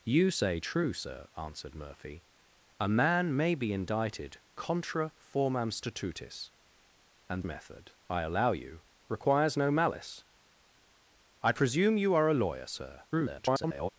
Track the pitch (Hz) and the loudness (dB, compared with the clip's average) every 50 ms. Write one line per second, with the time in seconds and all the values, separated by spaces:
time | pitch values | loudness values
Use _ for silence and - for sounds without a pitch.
0 | _ 110 123 156 185 190 - - - 95 87 82 - - - 165 170 131 90 - | _ 4 4 4 4 4 2 2 0 2 0 0 -4 -2 -2 -2 -2 0 -2 -4
1 | - 69 65 62 73 - _ 82 80 76 76 - - 71 73 78 73 71 67 - | -8 -10 -10 -12 -14 -14 _ -8 -8 -8 -10 -12 -14 -12 -12 -10 -12 -12 -14 -14
2 | - 73 71 78 _ _ _ _ _ _ _ _ _ _ _ _ 101 98 107 113 | -12 -12 -12 -14 _ _ _ _ _ _ _ _ _ _ _ _ 0 2 4 4
3 | 131 160 175 175 180 170 135 135 156 175 175 139 123 107 101 98 92 85 107 110 | 4 4 2 2 0 0 0 2 2 2 0 0 0 -2 0 -2 -2 0 0 0
4 | 113 117 - - 73 69 - - _ _ _ - - - 170 175 160 - - 165 | 0 -2 -4 -8 -12 -12 -14 -18 _ _ _ -10 -4 -2 -2 -2 -2 -4 -2 -4
5 | 156 156 - _ - - - 139 139 135 131 123 117 113 107 - - 120 - - | -4 -4 -6 _ -20 -4 0 0 2 2 2 0 0 -2 -4 -4 -8 -8 -6 -4
6 | - 90 82 - - - - - - - _ _ _ _ _ _ _ _ _ _ | -6 -6 -6 -8 -12 -12 -12 -12 -14 -14 _ _ _ _ _ _ _ _ _ _
7 | _ _ _ _ _ - 92 92 90 90 73 67 - - - - - - - _ | _ _ _ _ _ -6 -6 -4 -4 -6 -8 -8 -12 -16 -18 -18 -18 -20 -20 _
8 | _ - 90 87 82 80 85 98 117 123 98 71 62 65 78 82 - _ _ _ | _ -4 -2 -2 0 0 2 2 2 2 2 0 -6 -12 -14 -18 -20 _ _ _
9 | _ _ 107 - - 139 139 143 151 156 - 147 139 143 143 156 170 151 - - | _ _ -8 0 2 4 4 4 4 2 2 2 2 2 2 4 2 2 0 -2
10 | - - - - - _ _ _ _ _ _ _ _ _ _ _ _ _ _ _ | -10 -14 -16 -18 -20 _ _ _ _ _ _ _ _ _ _ _ _ _ _ _
11 | _ _ _ _ _ _ _ _ - 113 117 - 143 120 120 160 190 214 220 208 | _ _ _ _ _ _ _ _ 2 2 4 4 2 2 4 4 4 4 4 4
12 | 196 196 185 156 156 156 156 135 107 85 69 64 64 - - - - 65 69 67 | 4 4 4 6 6 6 4 4 2 2 0 -4 -8 -10 -10 -10 -10 -12 -14 -18
13 | - _ - 165 151 - 69 67 - - 131 131 - 160 - - 160 - _ | -6 _ 0 0 0 0 -4 -2 0 2 2 2 0 -4 -4 -4 -6 -6 _